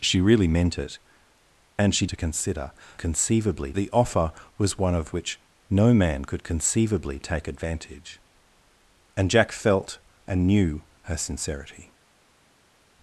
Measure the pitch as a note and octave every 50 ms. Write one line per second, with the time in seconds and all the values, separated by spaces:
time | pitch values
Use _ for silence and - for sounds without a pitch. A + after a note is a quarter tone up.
0 | - - - F#2+ F2+ G#2 A#2+ A2 F#2+ E2 D#2+ E2+ F2 F2 - - C#2 C#2 - -
1 | _ _ _ _ _ _ _ _ _ _ _ _ _ _ _ - G2+ G2 F2 -
2 | G2+ F2 - - F#2 D#2+ D#2 - - G2+ F2 D2+ C2+ C2+ - - - - - -
3 | - E2+ D2+ - - - A2+ A2+ G#2 G#2 E2 - C#2+ C#2 D2 G2 G2 - - A#2+
4 | A#2+ - - G2 E2 D#2+ - - - - _ - G#2 F#2+ - - F#2+ F2+ F2 F2
5 | E2+ - - F2 - - - _ _ _ _ _ _ _ G2+ G2 G#2+ A#2+ A#2+ G#2+
6 | F#2 E2 D2 C2+ C#2+ - - - - - E2+ D#2+ - - - A2+ A2+ G#2+ G#2+ E2+
7 | - C#2+ C#2 C#2 - - E2+ D2+ - - D2 - - E2 E2 E2 - - - D2
8 | - - - _ _ _ _ _ _ _ _ _ _ _ _ _ _ _ _ _
9 | _ _ _ - F#2+ F2+ - A2+ G#2+ - - - - A2+ G2 F#2+ - - - -
10 | _ _ _ _ _ - G2 F#2 F2+ F#2 G2+ G#2 F#2+ D#2+ D2+ - - _ _ _
11 | _ - E2 D2 - - D2 - - D#2+ D2+ C#2 C2+ - - - - - _ _
12 | _ _ _ _ _ _ _ _ _ _ _ _ _ _ _ _ _ _ _ _